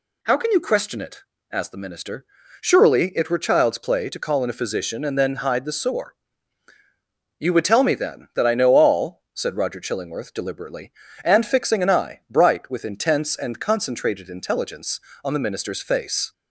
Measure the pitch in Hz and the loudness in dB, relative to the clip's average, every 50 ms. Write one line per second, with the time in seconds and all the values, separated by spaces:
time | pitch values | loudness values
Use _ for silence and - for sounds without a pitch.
0 | _ _ _ _ _ - 254 294 415 466 440 339 - - 220 202 - - - 110 | _ _ _ _ _ 0 0 2 2 2 2 2 4 2 0 0 0 -4 -8 -8
1 | 90 - - - _ _ _ _ _ _ - 101 90 - - 98 98 92 87 - | -8 -10 -12 -20 _ _ _ _ _ _ -6 -6 -6 -6 -8 -10 -10 -10 -10 -10
2 | - 101 104 135 _ _ _ _ _ - - - - - - 370 220 156 135 123 | -8 -8 -10 -10 _ _ _ _ _ -20 -20 -10 0 4 6 8 8 8 6 4
3 | 165 190 185 170 160 - 170 165 - - 202 160 131 117 113 - - - 113 92 | 2 0 0 -4 -2 -2 -2 -4 0 0 2 4 4 2 0 -4 -2 -2 0 0
4 | 90 120 - 190 - - 151 135 127 123 117 - 123 104 107 101 90 - 113 120 | -2 -4 -8 -8 -4 -2 -2 0 0 -2 -4 -4 -4 -2 -2 -4 -4 -4 -6 -4
5 | 147 147 135 135 135 135 135 131 120 135 123 127 131 151 147 - - 247 240 - | -4 -2 0 0 0 0 0 -2 -2 -2 -2 -2 -4 -6 -8 -4 -4 -4 -4 -4
6 | 85 - _ _ _ _ _ _ _ _ _ _ _ - - _ _ _ _ _ | -8 -10 _ _ _ _ _ _ _ _ _ _ _ -20 -20 _ _ _ _ _
7 | _ _ _ _ _ _ _ _ 139 170 170 170 165 - 220 247 269 202 135 - | _ _ _ _ _ _ _ _ -4 2 2 2 4 4 4 4 6 4 2 0
8 | 104 85 67 60 - _ _ - 120 120 120 120 127 127 131 143 156 131 92 85 | -2 -6 -6 -12 -20 _ _ 0 2 2 2 4 4 6 6 8 6 6 4 2
9 | 120 170 180 _ _ _ _ - - 104 92 101 98 92 90 92 - - 113 95 | -2 -4 -8 _ _ _ _ -6 -6 -4 -2 -2 -4 -4 -4 -8 -6 -6 -6 -6
10 | 90 82 82 92 123 - _ - 90 92 85 87 85 71 80 82 76 - _ _ | -6 -8 -10 -10 -10 -8 _ -8 -6 -6 -8 -8 -12 -12 -12 -14 -14 -16 _ _
11 | - - - - - 165 190 226 220 - - 254 - - 226 196 185 196 185 139 | -20 -20 -20 -6 2 4 4 4 4 2 0 0 2 0 0 0 2 2 2 2
12 | 87 65 - _ _ _ 110 147 175 156 101 87 - _ 131 117 - 107 101 98 | 0 -2 -10 _ _ _ 4 4 6 6 4 0 -4 _ -8 -6 -6 -8 -8 -4
13 | - 165 156 143 151 - - - 139 120 120 - - 202 220 214 - - 123 - | 0 0 0 0 0 -4 -6 -6 -6 -8 -8 -6 -2 -2 -2 0 -2 -6 -6 -2
14 | - 120 101 95 92 87 90 92 - - 220 202 101 - 82 73 - - - - | -2 -2 -2 -2 -8 -12 -12 -10 -4 -4 -2 -2 -2 -6 -8 -12 -10 -10 -10 -10
15 | _ - - - - 139 147 147 127 107 98 92 - 107 95 - - - 147 101 | _ -20 -20 -8 -6 -4 -2 -2 -2 -4 -4 -6 -6 -8 -8 -8 -2 -2 -2 -2
16 | - - - - - - _ _ _ _ | -2 -4 -6 -6 -6 -8 _ _ _ _